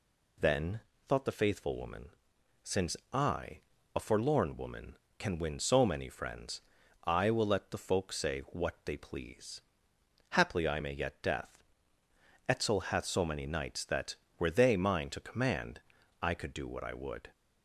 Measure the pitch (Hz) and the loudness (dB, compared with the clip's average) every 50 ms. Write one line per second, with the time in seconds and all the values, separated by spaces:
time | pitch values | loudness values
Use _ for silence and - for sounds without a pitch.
0 | _ _ _ _ _ _ _ - 90 78 73 71 80 87 104 117 - _ _ _ | _ _ _ _ _ _ _ 2 2 2 2 2 0 -4 -4 -6 -10 _ _ _
1 | _ - 139 135 - 120 - - 110 104 101 - - 73 65 62 62 57 55 55 | _ 0 0 0 0 -2 0 2 2 2 2 0 -4 -4 -4 -4 -6 -10 -10 -12
2 | 60 - _ _ _ _ _ _ _ _ _ _ _ - - 104 90 82 - - | -14 -16 _ _ _ _ _ _ _ _ _ _ _ -2 0 0 0 0 -2 -8
3 | _ _ - 131 143 131 78 65 64 - - - _ _ _ _ _ _ _ - | _ _ -2 0 2 2 0 -2 -6 -10 -14 -16 _ _ _ _ _ _ _ -4
4 | - - 110 104 117 147 151 135 95 73 65 60 64 62 58 57 - - - _ | 2 2 2 4 4 4 4 4 2 2 -2 -6 -8 -8 -8 -10 -12 -14 -16 _
5 | _ _ _ _ - 107 92 78 82 78 73 69 - - 127 131 127 101 78 69 | _ _ _ _ -2 -2 0 0 -2 -2 -2 -2 2 4 6 6 6 6 2 -2
6 | 67 62 - - - 62 58 58 57 60 - - _ _ _ _ _ _ _ _ | -6 -10 -8 -8 -8 -8 -8 -10 -10 -10 -10 -12 _ _ _ _ _ _ _ _
7 | - 82 85 87 98 110 113 113 110 104 101 95 - _ - 101 - - 92 95 | 0 2 2 4 4 4 4 2 4 2 2 0 0 _ -10 -10 0 2 2 2
8 | 95 - - - - 76 67 69 69 - - 90 85 82 - _ _ - 76 71 | 2 -2 -6 -2 -2 -2 -2 -4 -8 -8 -4 -2 -2 -2 -2 _ _ -6 -6 -6
9 | - - - 71 60 60 64 - - - - - _ _ _ _ _ _ _ _ | -8 -10 -8 -8 -8 -10 -16 -16 -14 -14 -14 -16 _ _ _ _ _ _ _ _
10 | _ _ _ _ _ _ - 185 175 - - 90 80 76 73 76 69 71 71 67 | _ _ _ _ _ _ 2 2 2 4 2 2 2 2 0 0 -4 -6 -4 -4
11 | 69 67 - _ - 92 76 58 - - - - _ _ _ _ _ _ _ _ | -4 -6 -6 _ 0 0 0 0 -4 -10 -18 -20 _ _ _ _ _ _ _ _
12 | _ _ _ _ _ _ _ _ _ - - - - - 110 95 - - - 92 | _ _ _ _ _ _ _ _ _ 0 0 0 2 2 2 0 2 0 0 0
13 | - - - 101 87 80 76 73 69 71 82 80 69 64 - - - - 76 67 | 0 0 0 0 0 0 -2 -4 -4 -4 -4 -4 -4 -4 -6 -8 -4 -2 -2 -2
14 | 67 - - _ _ _ _ _ 87 82 82 110 123 131 110 90 92 101 95 82 | -2 -6 -12 _ _ _ _ _ 0 2 6 6 6 6 6 4 2 2 2 0
15 | 71 69 - - - - - 110 127 135 101 67 58 58 71 - _ _ _ _ | -2 -4 -8 -10 -12 -8 -4 -2 0 0 0 -2 -4 -8 -12 -16 _ _ _ _
16 | _ _ _ _ - 85 87 - - 73 65 - 69 62 62 64 60 60 62 62 | _ _ _ _ -2 -2 -2 -2 -6 -8 -8 -8 -8 -6 -8 -8 -8 -8 -8 -8
17 | 67 67 58 57 - - _ _ _ _ _ _ | -8 -8 -8 -10 -12 -18 _ _ _ _ _ _